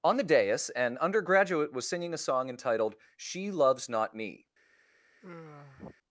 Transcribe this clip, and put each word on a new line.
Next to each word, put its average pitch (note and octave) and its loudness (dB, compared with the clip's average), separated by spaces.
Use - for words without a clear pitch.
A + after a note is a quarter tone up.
On G3 4
the C#4 0
dais B2 4
an B2 0
undergraduate F3+ 2
was B2+ -4
singing F3 -6
a D#3+ -4
song C3 -2
entitled A2+ -2
"She F#3+ -8
Loves C3 2
Not A2 0
Me." A2 -10